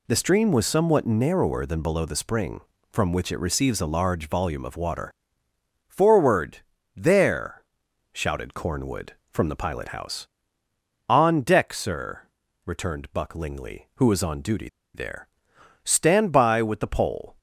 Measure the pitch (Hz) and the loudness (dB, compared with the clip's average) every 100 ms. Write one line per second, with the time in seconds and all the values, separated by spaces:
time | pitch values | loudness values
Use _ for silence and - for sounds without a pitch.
0 | - 117 - 196 226 127 - 156 165 147 | -2 -2 2 2 4 2 2 0 2 2
1 | - 110 135 185 95 64 71 82 78 80 | 2 0 2 2 0 -2 -4 -4 -2 -2
2 | 78 73 - 113 80 50 _ _ _ - | -2 -6 -4 -4 -4 -8 _ _ _ -2
3 | 95 90 - 55 87 - 135 107 80 80 | 0 0 -2 -4 -2 0 0 0 -2 0
4 | 92 87 78 90 92 71 64 76 85 69 | 0 -2 -2 -2 -2 -4 -8 -6 -6 -4
5 | - _ _ _ _ _ _ _ _ - | -10 _ _ _ _ _ _ _ _ 2
6 | 202 214 139 98 71 - _ _ _ - | 6 6 6 2 -2 -12 _ _ _ -2
7 | 104 196 143 73 50 - _ _ _ _ | 4 4 4 0 -6 -14 _ _ _ _
8 | _ - 87 76 60 - 87 73 67 55 | _ -6 -4 -4 -8 -6 -4 -4 -6 -10
9 | 50 - _ - 85 69 87 62 50 - | -12 -20 _ -2 -2 -2 -6 -6 -10 -12
10 | 50 - - _ _ _ _ _ _ _ | -10 -12 -14 _ _ _ _ _ _ _
11 | - 127 165 165 120 175 - - - 76 | 2 4 4 2 4 2 2 -8 -6 -6
12 | 55 - _ _ _ _ - 87 90 73 | -8 -12 _ _ _ _ -10 -6 -4 -6
13 | 69 92 80 82 76 69 60 50 _ _ | -6 -6 -6 -8 -8 -8 -12 -14 _ _
14 | 123 95 87 73 69 110 57 _ _ - | 2 4 0 -4 -4 -4 -6 _ _ -12
15 | 60 - - _ _ _ - _ - - | -10 -10 -18 _ _ _ -20 _ -2 2
16 | 160 202 214 139 117 113 110 107 - - | 4 4 4 4 4 2 0 -2 -4 -2
17 | 87 50 - _ | -2 -2 -12 _